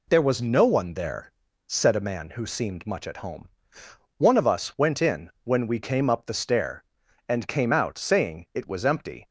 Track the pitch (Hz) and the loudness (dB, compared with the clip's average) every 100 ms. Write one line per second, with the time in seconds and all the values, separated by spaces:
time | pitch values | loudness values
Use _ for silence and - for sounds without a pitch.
0 | _ 165 139 123 120 127 247 143 90 85 | _ 4 4 0 2 4 4 4 0 -6
1 | 82 52 - _ _ _ _ - 131 107 | -6 -6 -12 _ _ _ _ 2 2 2
2 | 101 90 78 120 110 - 110 87 107 95 | -2 -6 -10 -10 -10 -6 -6 -6 -8 -8
3 | - - 95 76 - _ _ - - - | -8 -10 -10 -12 -16 _ _ -20 -20 -20
4 | _ _ 170 254 120 90 - - 151 147 | _ _ 4 6 4 0 -4 0 0 2
5 | 165 80 82 _ - 123 113 117 - 131 | 0 0 -10 _ 0 0 2 -4 -2 0
6 | 139 120 - 110 - 120 71 65 _ _ | 2 0 -2 -8 0 0 0 -8 _ _
7 | _ _ - 120 - 143 120 151 85 - | _ _ -4 -2 -2 -2 0 0 -2 -6
8 | - 196 104 82 - 123 - 92 123 151 | 0 2 0 -6 -8 -10 -6 -2 0 0
9 | - 62 - | -6 -14 -16